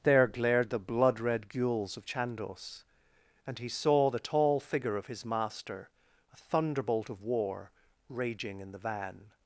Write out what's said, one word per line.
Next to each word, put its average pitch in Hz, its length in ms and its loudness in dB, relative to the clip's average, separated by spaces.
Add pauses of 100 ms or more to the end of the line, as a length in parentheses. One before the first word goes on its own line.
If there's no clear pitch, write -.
There 135 220 8
glared 120 460 2
the 120 80 -2
blood 117 400 4
red 117 280 -2
gules 120 480 -2
of 104 120 -16
Chandos, 113 800 -8 (640)
and 120 100 -10
he 120 120 -8
saw 143 420 4
the 120 80 -4
tall 147 400 2
figure 127 360 -2
of 101 120 -6
his 117 180 -10
master, 110 640 -4 (420)
a - 60 -20
thunderbolt 131 720 -2
of 98 140 -12
war, 101 480 -2 (360)
raging 117 540 -6
in 98 120 -12
the 98 60 -12
van. 101 520 -8 (160)